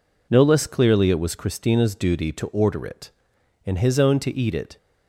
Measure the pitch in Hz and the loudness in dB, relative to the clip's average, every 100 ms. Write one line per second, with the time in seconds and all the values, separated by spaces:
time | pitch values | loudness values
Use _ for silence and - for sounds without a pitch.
0 | _ _ _ 117 143 151 - - 120 104 | _ _ _ 4 4 2 0 0 2 4
1 | 95 85 85 - 95 - 117 117 117 98 | 4 2 -2 -6 -8 -4 0 0 0 -2
2 | 92 85 80 - - 104 104 76 58 - | -2 -2 -4 -6 -8 -2 -2 -2 -12 -16
3 | - _ _ _ _ _ - 92 127 131 | -20 _ _ _ _ _ -6 -2 0 2
4 | 139 139 135 135 117 80 - - _ _ | 2 0 -2 -4 -4 -4 -8 -18 _ _